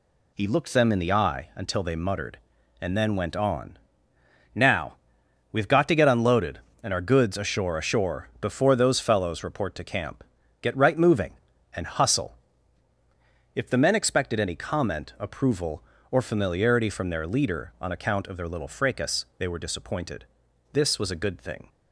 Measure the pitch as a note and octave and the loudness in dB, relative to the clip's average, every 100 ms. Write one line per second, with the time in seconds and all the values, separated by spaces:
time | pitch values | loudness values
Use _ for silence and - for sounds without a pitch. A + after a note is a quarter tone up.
0 | _ _ _ - G2+ D#3 - B2+ A#2 G2 | _ _ _ -4 0 0 0 2 4 2
1 | F2 G#2 G2 C2+ D#2+ - F#2 A2 F2 D#2+ | 2 2 2 -2 -10 -10 -6 -4 -4 -4
2 | F2+ F2+ B1+ - _ _ _ _ F2+ F#2+ | -4 -4 -8 -14 _ _ _ _ -4 -2
3 | G#2+ G2 E2+ F#2+ G#2 D2+ G1+ - _ _ | 0 0 -4 -2 -2 -2 -8 -20 _ _
4 | _ _ _ _ _ G#2 C3 G2 C2+ - | _ _ _ _ _ 2 4 4 -2 -14
5 | _ _ _ _ _ A2 G2+ C3+ C#3+ D#3 | _ _ _ _ _ -4 2 2 4 6
6 | D3 A#2+ A#2 A#2+ D#2 - _ _ A2 F#2 | 6 6 4 4 0 -8 _ _ -4 -4
7 | F#2 C3+ A2+ G2+ G2+ - F2+ D#2+ - B2 | 4 4 4 0 -4 -2 -2 -2 -2 0
8 | F#2 C#2 - - G#2 - C3+ B2+ B2+ C3 | 0 -4 -12 -8 -8 0 2 4 4 2
9 | - G#2 F2+ E2 E2+ - F#2+ - F2+ G2 | 2 2 2 -4 -10 -6 -6 -6 -8 -6
10 | D2 - - _ _ _ A#2+ C3 C#3+ D#3 | -8 -12 -20 _ _ _ -4 4 4 6
11 | E3+ C3 D2+ - _ _ _ - E2+ - | 4 4 0 -8 _ _ _ -10 -8 0
12 | C3+ - A#1 - _ _ _ _ _ _ | 2 2 -4 -14 _ _ _ _ _ _
13 | _ _ _ _ _ - - B2 D#3+ G#3+ | _ _ _ _ _ -8 -2 4 4 4
14 | - D3+ C#3 G#2+ G2 - - D3+ A#2 D#2 | 2 0 0 -2 -2 -4 -4 -2 0 -2
15 | C#2+ - E2+ - C3+ F#2+ E2+ D#2 _ _ | -8 -12 -12 0 0 0 -4 -8 _ _
16 | _ B2+ - A2 G2 F2 A2+ A#2+ A2 - | _ -2 0 -2 0 2 2 2 0 -4
17 | F#2 E2 D#2+ B2 C3 D#2+ A#1+ _ F#2 F2 | -4 -4 -4 -2 -2 -4 -8 _ -8 -4
18 | - G2 F#2+ F#2 E2+ E2+ C#2 - C3+ - | -2 -2 -4 -8 -8 -8 -10 -2 -2 -2
19 | D2+ - - _ F#2 F2 F2 - - F#2+ | -4 -6 -8 _ -6 -6 -8 -10 -6 -8
20 | F2 C2+ - _ _ _ _ C#3 D3 - | -8 -12 -16 _ _ _ _ -2 0 -2
21 | F#2+ E2+ G#2 F2 F#2 C2+ - _ _ | -4 -2 -4 -6 -10 -12 -14 _ _